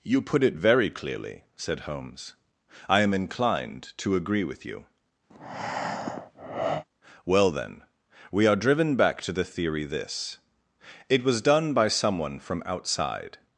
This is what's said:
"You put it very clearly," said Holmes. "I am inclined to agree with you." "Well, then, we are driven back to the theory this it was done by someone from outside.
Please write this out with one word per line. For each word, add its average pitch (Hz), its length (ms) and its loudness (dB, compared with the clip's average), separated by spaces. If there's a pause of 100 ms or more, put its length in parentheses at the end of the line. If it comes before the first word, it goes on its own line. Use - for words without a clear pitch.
"You 127 200 2
put 139 200 2
it 123 120 2
very 107 340 4
clearly," 52 540 -10 (120)
said - 260 -6
Holmes. 65 520 -10 (560)
"I 98 120 6
am 101 120 2
inclined 92 840 -4
to 98 180 0
agree 98 280 0
with 67 220 -8
you." 52 220 -12 (2250)
"Well, 95 280 4
then, 53 320 -8 (460)
we 104 160 4
are 104 120 6
driven 143 400 2
back 95 240 2
to 95 100 -6
the 87 140 -2
theory 78 400 -4
this - 540 -8 (680)
it 131 160 4
was 123 160 2
done 151 320 4
by 113 160 4
someone 80 520 -2
from 87 260 -8
outside. 60 720 -6 (200)